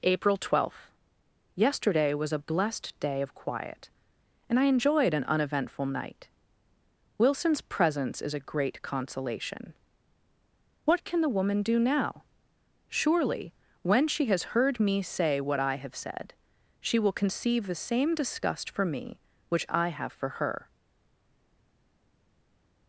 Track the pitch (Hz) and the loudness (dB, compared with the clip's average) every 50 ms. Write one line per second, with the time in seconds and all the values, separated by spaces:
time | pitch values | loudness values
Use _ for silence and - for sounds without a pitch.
0 | - 185 185 185 - 208 202 190 - - - 143 - - - - - - _ _ | 4 2 2 4 2 2 2 2 0 2 2 2 2 0 -4 -16 -20 -20 _ _
1 | _ _ _ _ _ _ _ _ _ _ _ 175 208 277 285 - - 214 165 156 | _ _ _ _ _ _ _ _ _ _ _ 2 2 2 2 2 0 2 2 4
2 | 151 147 147 147 151 147 156 147 - - 160 175 196 226 220 - - - _ _ | 2 2 2 0 -2 -2 -2 -4 -2 -2 0 0 0 0 -2 -6 -12 -12 _ _
3 | - 147 139 135 139 135 _ - - 143 123 117 - - - _ - - _ _ | -4 -2 -2 -2 -4 -4 _ -10 -8 -6 -6 -6 -6 -8 -10 _ -18 -20 _ _
4 | _ _ _ _ _ _ _ _ _ _ 240 247 277 277 269 247 - 285 311 311 | _ _ _ _ _ _ _ _ _ _ 0 2 4 4 2 4 4 4 4 4
5 | 262 185 156 151 127 - 147 156 151 139 147 139 127 120 - - 139 135 135 131 | 4 4 2 0 0 0 0 0 0 0 -2 -4 -4 -4 -6 -6 -4 -4 -4 -4
6 | 117 - - _ - _ _ _ _ _ _ _ _ _ _ _ _ _ _ _ | -6 -8 -12 _ -20 _ _ _ _ _ _ _ _ _ _ _ _ _ _ _
7 | _ _ _ - 220 269 277 - - 330 311 - - _ - - 185 160 139 143 | _ _ _ 2 4 4 4 2 2 0 0 0 -2 _ 0 2 2 2 2 0
8 | 135 123 - - - 147 143 147 - - - 151 139 139 - - - - 143 135 | -4 -4 -4 -6 -6 -6 -6 -6 -8 -4 -2 -2 -2 -2 -4 -8 -8 -6 -4 -4
9 | 131 - - 135 135 127 117 - - - - - - - - _ _ _ _ _ | -4 -6 -8 -6 -6 -6 -6 -6 -8 -10 -10 -10 -12 -16 -18 _ _ _ _ _
10 | _ _ _ _ _ _ _ _ _ _ _ _ _ _ _ _ _ - 339 349 | _ _ _ _ _ _ _ _ _ _ _ _ _ _ _ _ _ 4 4 4
11 | _ - 339 339 320 294 214 190 190 202 202 208 202 226 233 233 233 247 285 294 | _ -2 0 0 2 2 2 2 0 2 0 0 2 2 2 2 2 2 2 2
12 | 190 - - - - _ _ _ _ _ _ _ _ _ _ _ _ _ - - | 0 -2 -4 -10 -18 _ _ _ _ _ _ _ _ _ _ _ _ _ -6 0
13 | - 302 330 349 302 185 113 - - 170 _ _ _ _ _ _ _ 175 196 247 | 2 2 2 2 2 0 -2 -4 -6 -12 _ _ _ _ _ _ _ 2 4 4
14 | 302 302 - - 285 220 202 180 - - - 233 254 277 254 - 214 202 196 196 | 4 2 0 -2 2 2 2 0 0 0 2 2 2 2 2 2 0 2 2 0
15 | 185 - - - 175 156 143 139 139 139 143 135 135 135 135 135 135 139 - - | -2 -4 -2 0 0 2 2 0 0 0 0 0 0 0 -2 -4 -6 -10 -10 -10
16 | - - - - - - - _ _ _ _ _ _ _ _ _ - - - 233 | -10 -8 -8 -8 -10 -12 -16 _ _ _ _ _ _ _ _ _ -4 0 0 2
17 | 208 202 - - 202 190 - - - 240 240 240 202 190 175 - - - 233 240 | 2 2 0 0 -2 -2 -2 -2 -2 0 0 0 -2 -4 -6 -6 -4 -2 0 0
18 | 277 320 339 311 277 - - - - 175 160 - - - - - 196 175 147 123 | 2 0 0 0 -2 -4 -4 -2 -2 -2 -2 -2 -8 -8 -4 -2 -2 -2 -2 -4
19 | - - - _ _ _ _ _ _ _ 170 165 - - - 170 170 175 151 135 | -6 -10 -14 _ _ _ _ _ _ _ -2 -2 0 0 0 0 0 0 -2 -4
20 | 131 127 - _ - 135 - - 151 120 - - - _ _ _ _ _ _ _ | -8 -8 -4 _ -6 -6 -2 -2 -2 -2 -2 -6 -10 _ _ _ _ _ _ _
21 | _ _ _ _ _ _ _ _ _ _ _ _ _ _ _ _ _ _ _ _ | _ _ _ _ _ _ _ _ _ _ _ _ _ _ _ _ _ _ _ _
22 | _ _ _ _ _ _ _ _ _ _ _ _ _ _ _ _ _ | _ _ _ _ _ _ _ _ _ _ _ _ _ _ _ _ _